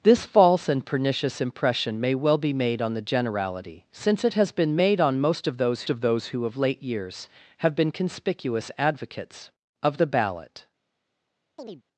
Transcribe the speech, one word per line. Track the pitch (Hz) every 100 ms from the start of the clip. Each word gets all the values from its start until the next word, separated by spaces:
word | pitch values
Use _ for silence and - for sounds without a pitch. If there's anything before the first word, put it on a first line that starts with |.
This | 202 233
false | - 220 180 180 -
and | 135
pernicious | - 135 135 135 139 -
impression | 127 - 135 117 123 110
may | 127
well | 131 151 151
be | 151
made | 135 123 117
on | 113
the | 113
generality, | 107 127 120 104 95 92 95 82 _
since | - 208 214
it | 240
has | 214 202
been | - 156
made | 156 190 202
on | 151 131
most | 147 170
of | 165 123
those | 123 123 -
of | 120
those | 117 117 -
who | 127
of | 117
late | 127 135 135
years | 131 110 92 - - - - _
have | 165
been | 147 160
conspicuous | - 185 - - 180 131 113 - -
advocates | 147 147 117 - 87 - - _ _ _
of | 147 143
the | 160
ballot. | 131 107 87 69 - _ _ _ _ _ _ _ _ _ - 233 156 _